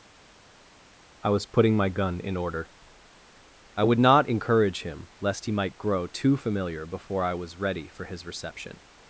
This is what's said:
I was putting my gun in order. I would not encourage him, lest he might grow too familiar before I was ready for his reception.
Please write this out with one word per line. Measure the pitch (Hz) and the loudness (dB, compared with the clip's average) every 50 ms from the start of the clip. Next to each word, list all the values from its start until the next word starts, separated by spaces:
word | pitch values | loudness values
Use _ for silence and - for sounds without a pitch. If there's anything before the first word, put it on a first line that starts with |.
| _ - - - - - - - - - - - - - - - - - - - - - - - | _ -20 -20 -20 -20 -20 -20 -20 -20 -20 -20 -20 -20 -20 -20 -20 -20 -20 -20 -20 -20 -20 -20 -4
I | - 104 | 0 2
was | 104 98 - | 2 2 0
putting | - - 120 113 110 110 | 2 2 4 4 6 4
my | 107 98 95 | 4 2 0
gun | 90 98 98 92 87 90 | 0 0 -2 -2 -2 -4
in | - 101 95 | -6 -4 -4
order. | 90 87 85 82 80 82 - - - - - - - - - - - - - - - - - - - - - - | -2 -4 -4 -4 -6 -10 -10 -16 -20 -20 -20 -20 -20 -20 -20 -20 -20 -20 -20 -20 -20 -20 -20 -20 -20 -20 -10 -2
I | 104 107 | 0 2
would | 117 120 | 4 4
not | 110 123 127 135 147 143 | 6 6 8 6 6 6
encourage | - 117 107 - - 117 113 107 98 90 - | 2 -2 -2 0 2 4 4 4 2 0 -4
him, | - 87 78 76 90 - - - | -10 -10 -10 -10 -14 -18 -12 -4
lest | 101 101 98 - - | -4 -4 -4 -2 -6
he | 117 | -4
might | 107 101 98 92 - | -2 -2 -2 -4 -6
grow | - - 104 98 92 87 | -4 -2 -2 0 0 -2
too | 87 - - - 135 139 | -4 -8 0 2 2 2
familiar | 135 - 117 104 98 92 87 82 78 80 | 2 0 -2 -2 -2 -2 -4 -6 -8 -10
before | 82 - - - - 98 95 92 | -10 -10 -12 -8 -4 -2 -2 0
I | 90 90 | -2 -2
was | 87 87 85 85 87 | -4 -8 -10 -8 -4
ready | 98 98 92 90 76 | -4 -4 -4 -4 -8
for | - - - 98 | -12 -14 -14 -12
his | - 98 85 - | -12 -12 -12 -12
reception. | 87 - - - 82 - - - 92 - - - - - - - | -12 -12 -10 -12 -12 -12 -12 -16 -16 -16 -18 -20 -20 -20 -20 -20